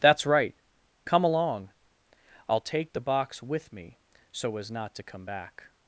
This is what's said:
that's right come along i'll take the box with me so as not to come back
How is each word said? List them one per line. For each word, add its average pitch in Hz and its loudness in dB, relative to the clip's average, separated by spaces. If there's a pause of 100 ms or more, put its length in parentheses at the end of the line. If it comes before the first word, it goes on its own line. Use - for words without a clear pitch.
that's 147 6
right 143 2 (500)
come 175 4
along 160 0 (800)
i'll 110 4
take 160 -4
the 135 -4
box 135 -2
with 151 -6
me 95 -16 (340)
so 110 -4
as 104 -8
not 113 -8
to 104 -12
come 95 -14
back 95 -12 (160)